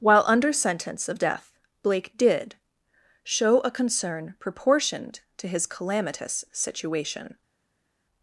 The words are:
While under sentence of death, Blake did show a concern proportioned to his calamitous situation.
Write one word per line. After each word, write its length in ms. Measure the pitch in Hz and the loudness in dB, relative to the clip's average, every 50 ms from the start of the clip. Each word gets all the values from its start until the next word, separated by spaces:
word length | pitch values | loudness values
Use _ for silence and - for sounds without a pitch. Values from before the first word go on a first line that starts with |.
While 220 | 226 214 208 214 - | 8 8 8 8 8
under 260 | - 226 240 269 302 | 6 4 4 4 2
sentence 560 | 285 - - 202 175 165 - - - - - | 0 0 0 0 -2 -2 -6 -10 -8 -8 -8
of 120 | - 180 - | -8 -4 -2
death, 340 | - 160 - - - _ _ _ _ _ _ _ | 0 -2 -2 -4 -10 _ _ _ _ _ _ _
Blake 340 | - 208 196 185 - - _ | 0 0 0 0 -2 -8 _
did 400 | - 247 233 170 - - 220 - _ _ _ _ _ _ _ _ _ _ _ _ _ | 4 4 4 4 4 -2 -10 -18 _ _ _ _ _ _ _ _ _ _ _ _ _
show 380 | _ - - - 226 220 233 262 | _ -6 -2 0 4 4 4 4
a 100 | - 254 | 2 0
concern 640 | 247 - 254 240 - - - 175 165 160 160 160 190 _ | -2 0 -2 0 0 -2 -4 -4 -6 -8 -10 -12 -14 _
proportioned 800 | - 196 180 - - 262 277 302 - - - - - - - - _ _ _ | -10 -10 -8 0 4 4 4 4 2 -2 -6 -6 -12 -12 -16 -18 _ _ _
to 100 | - - | -12 -10
his 200 | 180 180 170 - | -6 -4 -4 -4
calamitous 760 | - - - 180 185 202 214 196 - - - - - - - - _ | -4 -6 -8 -4 -2 -2 -2 -2 -4 -6 -8 -10 -8 -8 -8 -10 _
situation. 840 | - - - - - - - 160 160 156 151 - - - - - - _ _ _ _ _ _ _ _ _ _ _ _ _ _ _ _ _ | -8 -8 -6 -6 -6 -6 -6 -4 -4 -4 -4 -6 -8 -10 -12 -14 -18 _ _ _ _ _ _ _ _ _ _ _ _ _ _ _ _ _